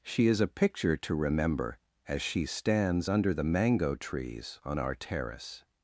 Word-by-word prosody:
She 120 - +2
is 115 -1 +5
a 105 - +5
picture 100 - +1
to 85 - -3
remember 75 0 0 0.3
as - - -3
she - - -1
stands 95 -6 +1
under 100 -1 +2
the 75 0 -3
mango 90 -2 +2
trees 60 -4 -8
on 75 +2 -4
our 65 -2 -2
terrace. - - -7
85 Hz, 165 wpm, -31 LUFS, 75-105 Hz, 0.3 s, is